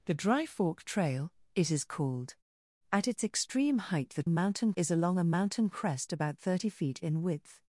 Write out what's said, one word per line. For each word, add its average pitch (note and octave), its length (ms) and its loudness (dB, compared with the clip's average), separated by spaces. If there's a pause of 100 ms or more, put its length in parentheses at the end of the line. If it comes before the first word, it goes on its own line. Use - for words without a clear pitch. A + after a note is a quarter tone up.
The F3 100 0
Dry C4 320 2
Fork F3 360 -2
Trail, D3 480 -2 (220)
it E3 160 2
is D3+ 140 2
called. C3 520 -4 (560)
At G3 160 2
its - 160 -2
extreme C4+ 540 0
height E3+ 380 -2
the D3 140 -2
mountain G3 480 2
is F3 140 0
along F3 260 2
a F3 80 2
mountain F#3+ 460 2
crest - 420 -4
about D3+ 240 -2
thirty F#3 320 -2
feet C#3+ 340 -4
in D#3+ 200 -2
width. E3+ 400 -6 (160)